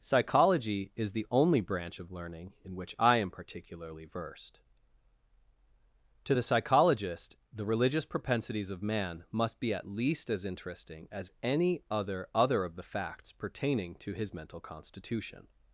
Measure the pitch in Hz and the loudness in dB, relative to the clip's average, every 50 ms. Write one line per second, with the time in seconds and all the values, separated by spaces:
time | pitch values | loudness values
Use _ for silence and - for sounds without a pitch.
0 | - - 135 127 113 - - 139 160 190 185 147 110 110 104 98 98 - _ - | 0 4 4 4 4 6 6 6 8 8 6 2 2 0 -2 -2 -2 -6 _ -2
1 | 110 104 101 110 107 - 123 127 151 175 170 127 92 - 98 87 85 85 - - | -2 0 0 -4 -2 2 4 6 6 8 6 4 4 2 -2 -2 -2 -6 -10 -12
2 | 90 85 90 87 85 85 82 82 87 95 - _ _ 95 90 90 90 - - - | -12 -10 -10 -8 -8 -8 -8 -10 -12 -14 -16 _ _ -10 -8 -8 -8 -8 0 4
3 | 113 120 120 117 101 90 - - 87 - - 87 - - 90 82 82 80 80 80 | 6 6 6 6 2 0 -6 -10 -14 -12 -12 -14 -12 -12 -12 -10 -10 -10 -10 -12
4 | 80 76 - 90 82 73 73 - - - _ _ _ _ _ _ _ _ _ _ | -14 -10 -8 -8 -8 -8 -10 -14 -16 -16 _ _ _ _ _ _ _ _ _ _
5 | _ _ _ _ _ _ _ _ _ _ _ _ _ _ _ _ _ _ _ _ | _ _ _ _ _ _ _ _ _ _ _ _ _ _ _ _ _ _ _ _
6 | _ _ _ _ _ - 139 127 117 - 123 117 - - 131 139 165 180 143 98 | _ _ _ _ _ 2 2 2 4 2 2 2 4 6 6 6 8 6 4 2
7 | 101 90 85 - - - - _ _ _ - 107 104 101 113 113 123 131 143 160 | -2 -6 -6 -8 -10 -16 -18 _ _ _ -10 -6 -2 0 2 4 4 4 2 0
8 | 147 _ - 160 - - 123 113 - - 110 107 101 92 98 90 101 104 110 107 | -4 _ -8 -6 -2 0 0 0 0 -2 -4 -4 -4 -4 -6 -4 -2 -2 0 -2
9 | 98 87 85 80 80 _ - 110 113 110 - _ 131 113 101 92 - 95 98 107 | -2 -4 -6 -10 -12 _ 0 0 0 0 -2 _ -2 -2 -2 -2 -4 -8 -4 0
10 | 120 139 160 - - - 113 92 92 98 90 82 - 90 87 - - - 80 78 | 0 0 0 -2 -2 -4 -4 -2 -2 -6 -6 -6 -8 -10 -10 -10 -12 -14 -14 -14
11 | 82 - 107 101 92 - _ _ - 120 135 156 175 180 175 151 _ _ 107 107 | -14 -10 -10 -10 -10 -10 _ _ -2 0 2 2 2 2 0 -2 _ _ -2 -2
12 | 101 95 98 92 92 - - 110 120 131 131 104 92 87 85 87 - - - 104 | 0 -2 -4 -4 -6 -2 2 4 4 4 4 0 0 -2 -6 -10 -14 -6 -6 -6
13 | 92 80 - - - - - _ - 101 _ - - 143 143 113 90 87 85 - | -4 -4 -8 -12 -16 -18 -12 _ -10 -10 _ -2 -2 0 0 0 -2 -4 -10 -10
14 | - 104 92 87 110 98 - 82 78 - - 85 - - 80 78 76 - - 95 | -8 -8 -4 -4 -6 -6 -6 -10 -12 -12 -14 -14 -12 -12 -14 -12 -14 -14 -14 -14
15 | - - 117 110 - - - - - _ _ _ _ _ | -10 -8 -8 -8 -8 -10 -14 -16 -20 _ _ _ _ _